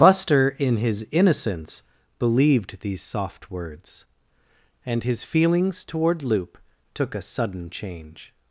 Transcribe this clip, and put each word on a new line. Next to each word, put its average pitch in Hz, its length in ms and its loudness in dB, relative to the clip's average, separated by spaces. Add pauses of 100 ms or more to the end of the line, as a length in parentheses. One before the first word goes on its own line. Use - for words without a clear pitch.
Buster 147 560 6
in 127 200 2
his 107 340 0
innocence 139 720 2 (340)
believed 120 640 2
these 98 220 -6
soft - 480 -8
words, 85 520 -10 (800)
and 120 200 -4
his 117 200 -2
feelings 175 600 0
toward 160 380 -2
Loup 107 340 -2 (380)
took 127 180 -4
a 101 80 -6
sudden 92 480 -4
change. 82 640 -12 (160)